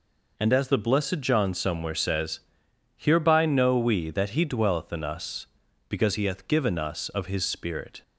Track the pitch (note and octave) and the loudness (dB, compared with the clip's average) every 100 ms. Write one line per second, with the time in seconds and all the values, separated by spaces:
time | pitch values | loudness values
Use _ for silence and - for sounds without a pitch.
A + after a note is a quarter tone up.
0 | _ _ _ _ A2 B2+ C3+ B2+ A2 C#3 | _ _ _ _ 2 2 2 0 2 0
1 | D3 E3 C3+ A#2 G2 F2+ F#2+ E2 E2 D#2+ | 0 -4 0 2 2 0 -2 -2 -4 -4
2 | - D#2+ D#2+ - _ _ _ _ _ _ | -2 -2 -4 -8 _ _ _ _ _ _
3 | D3 E3 D#3 D#3+ D#3+ C#3 B2+ B2+ A#2+ G2+ | 2 2 4 4 4 4 4 4 2 2
4 | D#2+ F2 G2+ A#2+ E3 A#2 G#2+ E2+ - E2 | 0 -2 -2 -2 -2 2 2 2 -2 -4
5 | D2+ D#2 - - - _ _ _ _ G2 | -4 -6 -8 -12 -14 _ _ _ _ 0
6 | A2 G2+ G2+ F2+ - D3+ C3 E2+ D2+ C#2+ | 0 0 -4 -4 -2 0 2 0 -4 -6
7 | - G2+ F2+ G2 - - F2 D#2 - - | -6 -6 -4 -4 -4 -6 -6 -6 -8 -18
8 | _ | _